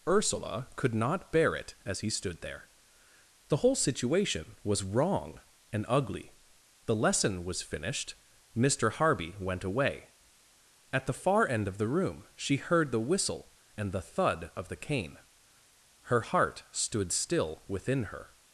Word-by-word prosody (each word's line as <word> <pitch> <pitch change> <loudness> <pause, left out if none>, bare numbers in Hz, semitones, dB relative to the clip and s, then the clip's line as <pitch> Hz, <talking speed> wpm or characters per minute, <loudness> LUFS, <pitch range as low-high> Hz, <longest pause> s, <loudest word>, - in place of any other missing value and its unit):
Ursula 190 - +2
could 125 -4 0
not 120 - 0
bear 160 0 +5
it - - -8
as - - -3
he 105 - -3
stood 100 -7 -3
there. - - -11 0.8
The - - +4
whole 250 +2 +5
situation 145 - +1
was 100 -1 +1
wrong 135 - 0 0.3
and 105 0 -2
ugly. 125 -5 0 0.5
The 115 - +3
lesson 115 - +3
was 90 -4 -3
finished, - - -5 0.4
Mister 125 -2 +4
Harby 105 - +2
went 90 0 -4
away. 95 -1 0 0.8
At 130 0 0
the 135 - -3
far 200 +4 +5
end 110 -5 0
of 95 -1 -6
the 105 -1 0
room 170 - -1
she 140 - +1
heard 165 0 +2
the 115 - +1
whistle 185 - 0 0.2
and 105 -2 -4
the 95 0 -3
thud - - -1
of - - -9
the - - -7
cane. 115 - -4 0.9
Her - - +3
heart - - +1
stood 95 -4 0
still 80 0 +1
within 110 +7 -1
her. - - -13
120 Hz, 150 wpm, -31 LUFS, 100-160 Hz, 0.9 s, bear